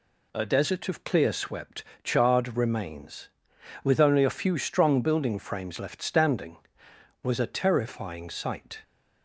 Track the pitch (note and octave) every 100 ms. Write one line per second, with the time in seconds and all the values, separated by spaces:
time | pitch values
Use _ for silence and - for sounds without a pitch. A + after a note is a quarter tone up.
0 | _ _ _ - G#2+ C3+ D3+ F3+ - -
1 | - E3+ B2+ - - F#2 - - - -
2 | - C#3 B2 B2+ B2 A2+ A#2+ A2+ F2 D#2
3 | C#2+ - - _ _ _ - - C#3 C3
4 | D3 C#3+ C3+ - F#3 F3 - - D#3 C3+
5 | A#2+ D#3 C3+ G2+ - G2 F#2 E2+ F#2+ -
6 | - D#3+ D#3 A2+ E2 E2+ _ _ - -
7 | _ _ B2+ B2 A#2 - F#3+ E3 A2+ -
8 | F#2+ E2+ E2+ - C#3 F#2+ _ - - _
9 | _ _